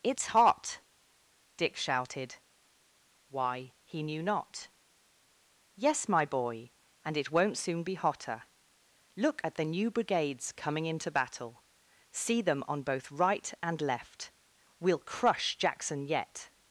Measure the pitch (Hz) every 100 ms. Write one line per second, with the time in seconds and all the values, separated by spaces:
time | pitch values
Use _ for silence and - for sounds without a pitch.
0 | 233 269 - 220 233 - - - _ _
1 | _ _ _ _ _ - 170 - - 131
2 | 127 139 127 - _ _ _ _ _ _
3 | _ _ _ 135 127 127 127 _ _ 165
4 | 151 156 175 202 - - - _ _ _
5 | _ _ _ _ _ _ _ - 269 302
6 | - 175 147 135 120 113 120 _ _ _
7 | 156 151 135 160 185 - - 170 170 185
8 | 165 - - 113 - _ _ _ _ _
9 | _ - 285 - 160 - 156 170 226 233
10 | 226 180 147 131 - - 151 156 160 160
11 | 170 147 127 - 120 120 _ _ _ _
12 | _ - - 233 185 139 - 147 135 131
13 | - 143 180 202 - - 170 160 147 120
14 | - - - _ _ _ _ _ 175 165
15 | - - 240 - - - 170 - - 143
16 | 139 147 - - - _ _